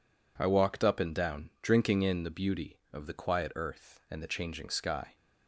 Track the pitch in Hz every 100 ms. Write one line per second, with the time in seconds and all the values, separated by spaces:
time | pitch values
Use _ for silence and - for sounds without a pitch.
0 | _ _ _ - 92 98 98 - 107 -
1 | 85 80 85 73 78 _ - 113 113 98
2 | 95 90 85 80 98 87 76 - _ 73
3 | 76 - - 90 78 - 80 - - -
4 | _ 80 80 - 85 78 73 - - 73
5 | 69 _ _ _